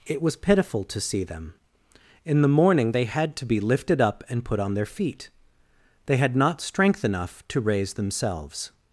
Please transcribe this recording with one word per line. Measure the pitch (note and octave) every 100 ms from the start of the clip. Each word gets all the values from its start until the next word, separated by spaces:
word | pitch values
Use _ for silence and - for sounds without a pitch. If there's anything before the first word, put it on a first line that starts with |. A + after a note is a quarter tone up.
It | - D3+
was | E3
pitiful | - - G3 F3+ A2
to | F#2+ G#2
see | - G2+
them. | F2+ E2 D#2+ - _ _ _ _ _ _
In | E3 D3
the | C#3+
morning | D3 F3+ E3 A2+
they | B2
had | A#2 D#3 D#3+ -
to |
be | A#2 A2
lifted | G#2+ C3 - D3+
up | A2 - -
and | A#2+
put | - G#2+
on | G2+
their | G2+
feet; | G#2 - F3+ - - _ _ _ _ _ _ _ -
they | C3
had | C#3
not | B2+ C#3+ E3
strength | - - G3 G3+
enough | A2 F#2 F2 - -
to | C#3
raise | G#2+ G2+ G2
themselves. | - G2+ - A2 E2+ D2+ - - _ _